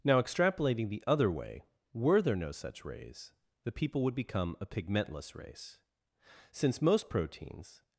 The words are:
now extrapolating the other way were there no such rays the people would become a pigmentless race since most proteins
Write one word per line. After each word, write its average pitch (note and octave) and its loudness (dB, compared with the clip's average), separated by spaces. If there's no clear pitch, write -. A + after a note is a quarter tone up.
now C3+ 6
extrapolating C3 2
the G#2 -6
other C#3 4
way A1+ -6
were D#3 4
there C3 2
no D#2+ -2
such - -10
rays A#1+ -12
the A2+ -4
people D3 -2
would C3 0
become F#2+ -2
a F#2+ -8
pigmentless F#2 -4
race - -16
since - 0
most F#3+ 4
proteins - -6